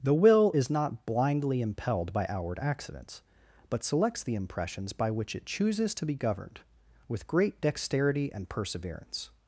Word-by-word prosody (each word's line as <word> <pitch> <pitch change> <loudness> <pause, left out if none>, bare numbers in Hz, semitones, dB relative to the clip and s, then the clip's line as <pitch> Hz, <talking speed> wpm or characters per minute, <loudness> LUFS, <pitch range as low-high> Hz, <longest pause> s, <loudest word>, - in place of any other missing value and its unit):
The 140 +1 +5
will 215 +4 +9
is 140 -6 +2
not 150 -6 -1
blindly 135 +3 +1
impelled 95 -5 -2
by 105 0 0
outward 90 -3 -5
accidents, 145 -1 -6 0.5
but - - -2
selects 225 +10 +1
the 120 - -3
impressions 95 0 -5
by 110 0 -1
which 110 0 -3
it - - -9
chooses 215 +1 0
to 160 - -4
be 150 - -1
governed, 115 -7 -4 0.5
with 115 -3 -6
great 185 +6 +2
dexterity 145 -2 +1
and 95 -3 -9
perseverance. 90 -5 -6
130 Hz, 160 wpm, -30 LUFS, 105-150 Hz, 0.5 s, will